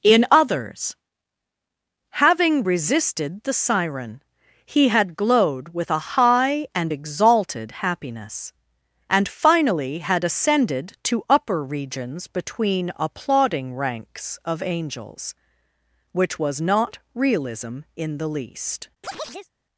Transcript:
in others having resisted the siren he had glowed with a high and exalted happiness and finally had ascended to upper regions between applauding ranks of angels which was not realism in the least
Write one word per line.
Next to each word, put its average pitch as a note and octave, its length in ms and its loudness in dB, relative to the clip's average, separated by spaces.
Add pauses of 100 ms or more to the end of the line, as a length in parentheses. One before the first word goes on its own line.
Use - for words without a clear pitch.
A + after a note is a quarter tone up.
in A3+ 280 8
others G#3+ 640 2 (1120)
having D#4+ 540 2
resisted F3+ 840 -2
the C4+ 80 -2
siren C#3 720 -2 (420)
he C#4+ 240 4
had G3 280 2
glowed E3+ 580 2
with E3+ 160 -4
a D#3 260 -2
high C4 580 2
and E3 200 -2
exalted D3+ 800 2
happiness A#2 800 -8 (560)
and G3 180 4
finally G3 720 2
had E3+ 240 0
ascended F3+ 840 0
to A#3 260 -2
upper F#3+ 340 2
regions C3+ 640 -8
between F#3 680 -2
applauding E3 760 0
ranks B2 720 -6
of E3 160 -4
angels D#3+ 720 -8 (800)
which F3+ 260 -2
was C#3+ 200 -2
not G3 380 0 (160)
realism C3+ 680 -4 (140)
in D#3 220 -6
the D#3 120 -4
least - 600 -8 (880)